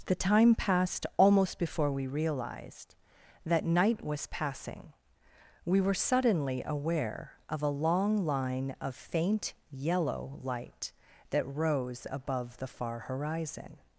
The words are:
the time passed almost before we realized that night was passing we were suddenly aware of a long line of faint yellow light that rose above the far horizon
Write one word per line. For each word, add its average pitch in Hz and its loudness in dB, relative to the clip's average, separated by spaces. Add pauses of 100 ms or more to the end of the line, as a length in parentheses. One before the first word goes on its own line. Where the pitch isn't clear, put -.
the 180 2
time 220 6
passed 185 0 (100)
almost 196 6
before 156 0
we 135 -4
realized 131 -6 (500)
that 165 2
night 175 2
was 151 -4
passing - -8 (720)
we 185 4
were 196 2
suddenly 180 2
aware 147 -2 (160)
of 147 -2
a 147 0
long 180 2
line 135 -2
of 139 -4
faint 185 -2 (160)
yellow 135 -2
light 123 -6 (380)
that 147 0
rose 139 -2
above 127 -4
the 131 -6
far 117 -6
horizon 151 -6 (180)